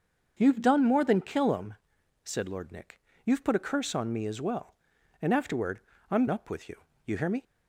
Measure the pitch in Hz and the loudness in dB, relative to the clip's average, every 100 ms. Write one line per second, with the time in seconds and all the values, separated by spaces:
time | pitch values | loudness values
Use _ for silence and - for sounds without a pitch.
0 | _ _ _ _ 247 247 247 285 247 277 | _ _ _ _ 4 4 4 4 4 4
1 | 262 202 - 277 262 101 104 104 _ _ | 4 2 2 0 0 0 -6 -16 _ _
2 | _ _ - - 95 95 80 87 - - | _ _ -8 -6 -4 -8 -10 -14 -18 -20
3 | _ _ - 269 - 208 - 285 254 147 | _ _ -2 0 2 0 0 -4 -2 -4
4 | 113 113 107 110 156 240 - _ _ _ | -2 -2 -4 -4 -4 -6 -8 _ _ _
5 | _ _ 156 262 - 127 92 98 _ _ | _ _ 0 0 0 -4 -4 -6 _ _
6 | _ 208 247 196 - 80 - - _ _ | _ 0 0 -2 -6 -10 -10 -18 _ _
7 | - 104 165 240 _ _ | -6 -2 -2 -4 _ _